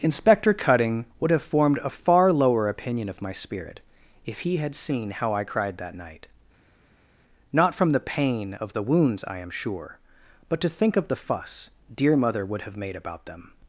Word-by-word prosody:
Inspector 215 +8 +5
Cutting 120 - +2
would 160 - 0
have 165 -3 +3
formed 150 -2 +3
a 140 - -3
far 180 +4 +5
lower 125 -7 +3
opinion 115 +1 -4
of 95 -1 -11
my 95 -1 -7
spirit, 95 - -7 0.4
if - - -9
he 180 +1 -2
had 150 -3 -4
seen 125 -9 -2
how 110 +2 -3
I 105 0 -1
cried 100 -1 -4
that 90 -1 -10
night; 85 -3 -16 1.2
not 170 +5 +4
from 185 -4 +2
the 135 -3 +3
pain 120 -9 -2
of 100 0 -9
the 105 - -3
wounds, 135 - +2
I 95 -1 -8
am 90 0 -12
sure, - - -8 0.5
but 165 - -2
to 175 - +1
think 210 +6 0
of 190 -6 +1
the - - -2
fuss - - -6 0.2
dear 145 +6 +3
mother 115 -6 +1
would 105 +1 -6
have 105 -1 -12
made 100 -2 -8
about 95 - -11
them. - - -17
125 Hz, 195 wpm, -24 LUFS, 100-160 Hz, 1.2 s, Inspector